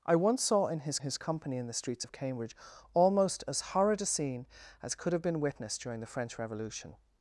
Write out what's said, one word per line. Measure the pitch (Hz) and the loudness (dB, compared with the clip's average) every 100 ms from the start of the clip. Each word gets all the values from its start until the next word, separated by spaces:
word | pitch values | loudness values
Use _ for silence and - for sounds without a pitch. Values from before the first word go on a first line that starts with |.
I | - | 4
once | 170 202 254 | 4 6 2
saw | - 208 151 | 4 4 2
in | 160 | -2
his | 147 135 | -4 -4
his | 139 | -4
company | - - 160 147 | -4 -4 -4 -2
in | 127 120 | -4 -4
the | |
streets | 113 - 123 | -6 -6 -6
of | - | -8
Cambridge | - 135 127 113 - - - - | -6 -6 -4 -8 -10 -20 -20 0
almost | 175 185 196 190 - - | 6 6 6 2 0 -4
as | 143 | -6
horrid | - 185 202 208 | -2 2 4 2
a | 202 | 0
scene | - 143 123 131 - - - | -2 -2 -4 -10 -18 -20 -12
as | - | -10
could | - 175 | -4 0
have | 175 | 0
been | 175 160 | 0 0
witnessed | 147 - 110 - | 0 -2 -8 -6
during | 127 113 | -6 -8
the | 113 | -6
French | 135 117 - | -4 -6 -4
Revolution. | 113 107 110 - - - _ _ | -6 -4 -6 -8 -14 -20 _ _